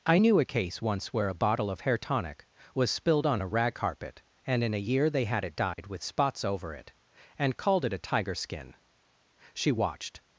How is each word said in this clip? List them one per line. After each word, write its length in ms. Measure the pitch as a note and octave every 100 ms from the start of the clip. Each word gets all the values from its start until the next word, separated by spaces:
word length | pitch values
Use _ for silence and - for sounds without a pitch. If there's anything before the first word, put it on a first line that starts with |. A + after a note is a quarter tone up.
"I 140 | - E3+
knew 240 | A3+ G3
a 60 | B2+
case 360 | A#2+ F2+ -
once 300 | A2+ G2 -
where 160 | A2+ G2+
a 60 |
bottle 360 | F2 G#2+ A#2 G#2
of 120 | F#2+
hair 160 | C#3 A#2
tonic 500 | - C3 E2 C#2+ _ _ -
was 160 | - B2
spilled 340 | - - D3+
on 160 | D3 A#2
a 60 | F#2
rag 300 | G#2+ A#2
carpet, 480 | - F#2+ D#2 C#2 - _ _
and 160 | - B2+
in 140 | A#2
a 100 | G#2
year 240 | G#2 C3 D3+
they 140 | C#3+
had 220 | A2 A2+
it 100 | F#2+
dyed 320 | - G2 F2 G2
with 160 | F#2
spots 400 | - - C#3 -
over 320 | G2+ G2 E2+
it 160 | D2 - _ _ - - -
and 180 | C#3 -
called 280 | - F#3+
it 80 | B2
a 120 | G2
tiger 300 | - A#2+ F#2+
skin." 400 | F2 - E2 B1+ - _ _ _ _ _ _ -
She 180 | - D#3
watched 500 | A2 F#2 - - - _